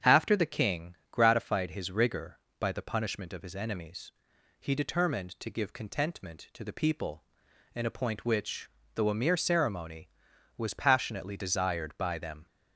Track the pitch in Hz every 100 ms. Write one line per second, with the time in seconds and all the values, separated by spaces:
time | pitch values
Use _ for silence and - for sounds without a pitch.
0 | 127 147 - 202 165 - 117 85 85 -
1 | _ - 113 113 - 101 90 90 90 95
2 | 120 82 82 - _ _ 101 95 - 110
3 | 110 - 90 90 92 92 113 95 82 -
4 | - _ _ _ _ _ - 139 143 175
5 | 175 113 90 - 117 110 104 - 110 -
6 | 156 - 87 80 - - 101 - 156 151
7 | 87 73 _ _ _ _ _ 117 117 -
8 | 120 110 120 107 - - - _ _ -
9 | 107 104 135 180 - 175 131 95 82 80
10 | 80 _ _ _ _ - 113 - 143 131
11 | - 107 101 98 95 95 92 85 78 -
12 | 90 85 82 78 76 _ _